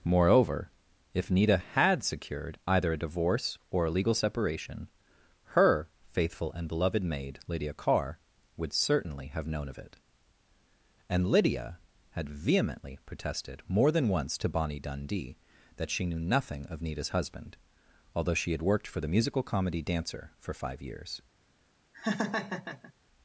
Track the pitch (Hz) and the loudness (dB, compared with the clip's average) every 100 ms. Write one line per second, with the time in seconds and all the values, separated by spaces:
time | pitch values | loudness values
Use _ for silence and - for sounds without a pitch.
0 | 85 90 87 120 90 73 78 _ _ _ | 4 6 8 6 6 -2 -6 _ _ _
1 | _ 92 - 92 104 95 - - 175 170 | _ -4 2 4 6 4 2 2 4 2
2 | - - - 71 73 - - 92 82 78 | -2 -6 -6 -6 -8 -8 2 2 4 0
3 | 80 85 85 113 - - _ 90 82 85 | -2 0 2 2 -2 -10 _ 0 2 2
4 | 113 113 107 117 98 80 - - 85 _ | 2 2 0 0 -2 -2 -8 -10 -12 _
5 | _ _ _ _ - - 190 82 76 _ | _ _ _ _ 0 6 6 4 0 _
6 | - - 82 - 82 87 82 82 92 107 | -6 0 0 0 -6 -4 -4 2 2 2
7 | 90 71 69 69 - 82 73 71 - 120 | 0 -2 -6 -10 -6 -4 -4 -2 0 2
8 | 69 78 _ _ _ - 78 - - 143 | 0 -8 _ _ _ -6 -4 -2 0 0
9 | - 69 67 80 78 76 69 65 - - | 0 -8 -6 -6 -2 -4 -4 -10 -14 -20
10 | _ _ _ _ _ _ _ _ _ _ | _ _ _ _ _ _ _ _ _ _
11 | _ 92 92 175 175 65 57 - _ _ | _ 0 4 4 4 0 -6 -12 _ _
12 | _ - 73 73 90 190 98 - 69 65 | _ -8 -6 -4 2 2 2 -4 -12 -14
13 | - - 76 73 - 67 - 92 143 160 | -14 -8 -6 -6 -8 -14 -2 2 4 4
14 | 120 90 67 - 85 82 78 73 71 69 | 2 2 0 -2 -2 0 -2 -4 -6 -6
15 | 71 101 64 - _ _ - - 82 - | -4 -6 -6 -14 _ _ -20 -8 -4 -2
16 | 90 82 82 131 - 71 69 80 80 76 | -2 -2 0 0 0 -8 -8 -6 -4 -4
17 | - 92 80 - - - _ _ _ _ | -2 -2 -2 -8 -14 -18 _ _ _ _
18 | _ 85 82 82 - 78 82 104 - 87 | _ -2 0 0 0 0 2 0 0 -6
19 | 76 95 117 135 - 101 92 82 78 85 | 0 2 2 -2 -2 0 0 -2 -2 -2
20 | 82 - - _ - - 65 67 67 50 | -2 -10 -14 _ -10 -6 -6 -8 -10 -12
21 | - - _ _ _ _ _ _ _ - | -12 -14 _ _ _ _ _ _ _ -8
22 | 220 - 220 220 - 175 - - - _ | -4 -2 -2 -4 -6 -10 -10 -16 -18 _
23 | _ _ | _ _